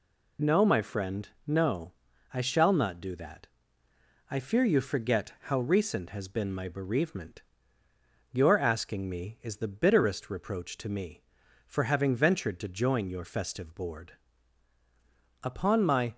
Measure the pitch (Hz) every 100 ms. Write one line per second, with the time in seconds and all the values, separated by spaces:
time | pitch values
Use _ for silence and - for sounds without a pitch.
0 | _ _ _ - 147 160 208 127 104 113
1 | 95 98 - _ - 156 160 92 82 _
2 | _ _ _ 127 127 160 170 185 104 87
3 | 92 85 78 78 - _ _ _ _ _
4 | _ _ _ 139 - 233 247 143 127 131
5 | 113 110 - - - 135 123 196 208 101
6 | 87 104 92 113 98 95 92 95 95 120
7 | 165 95 82 - _ _ _ _ _ _
8 | _ _ _ 123 143 196 131 113 - 101
9 | 95 87 95 113 117 101 107 98 180 214
10 | 110 - - 92 - 92 - - 107 101
11 | 90 76 _ _ _ _ _ - 117 143
12 | 139 120 156 190 113 90 98 92 123 127
13 | 95 90 85 110 92 - 82 82 90 78
14 | 85 - _ _ _ _ _ _ _ _
15 | _ _ _ _ 131 131 190 226 180 131
16 | 120